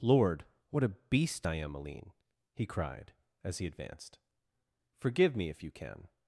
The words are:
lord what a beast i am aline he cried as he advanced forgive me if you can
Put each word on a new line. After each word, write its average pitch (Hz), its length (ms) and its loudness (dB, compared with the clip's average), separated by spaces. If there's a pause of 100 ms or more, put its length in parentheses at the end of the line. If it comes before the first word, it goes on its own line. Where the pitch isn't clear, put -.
lord 113 440 6 (240)
what 147 140 2
a 120 60 2
beast 131 580 0
i 80 100 0
am 76 200 -4
aline 71 380 -12 (420)
he 110 120 -2
cried 73 460 -6 (300)
as 92 160 -6
he 92 80 -4
advanced - 520 -12 (760)
forgive 143 400 2
me 92 140 0
if - 140 -10
you 80 80 -8
can - 380 -14 (180)